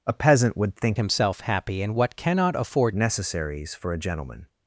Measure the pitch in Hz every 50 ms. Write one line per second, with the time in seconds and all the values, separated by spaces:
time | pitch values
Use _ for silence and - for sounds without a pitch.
0 | _ - 117 _ - 151 147 123 120 117 - - 104 101 - - - 113 104 120
1 | 107 98 - - 113 98 90 - - - 104 92 - - 98 95 98 104 110 117
2 | 120 123 - - - 170 180 190 185 180 180 - 113 - - 143 123 113 98 101
3 | 113 113 - - 95 - - 85 78 76 73 73 76 78 - - - 90 87 82
4 | 85 92 85 78 69 62 57 - - _ _ _ _